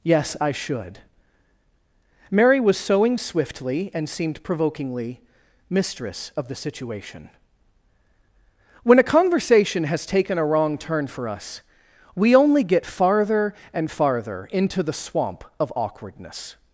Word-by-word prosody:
"Yes, 165 -3 +2
I 150 -1 +1
should." 130 - -7 1.3
Mary 245 +7 +6
was 200 -6 +3
sewing 215 +5 +2
swiftly, 155 - -4
and 160 -2 -4
seemed 160 -2 -5
provokingly 140 -8 -4 0.5
mistress 195 +1 -4
of 145 -5 -5
the 135 - -9
situation. 120 -9 -10 1.5
When 245 +2 +9
a - - +7
conversation 255 - +4
has 160 +1 -3
taken 190 0 0
a 160 - +1
wrong 155 -1 +1
turn 150 -2 -4
for 125 -3 -8
us, 100 -3 -9 0.5
we 225 +7 +6
only 290 +1 +6
get 180 -3 +1
farther 210 +2 +1 0.2
and 160 -2 -3
farther 115 - -2
into 190 -1 0
the 155 -3 -5
swamp - - -4 0.2
of - - -2
awkwardness. - - -9
170 Hz, 125 wpm, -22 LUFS, 145-205 Hz, 1.5 s, When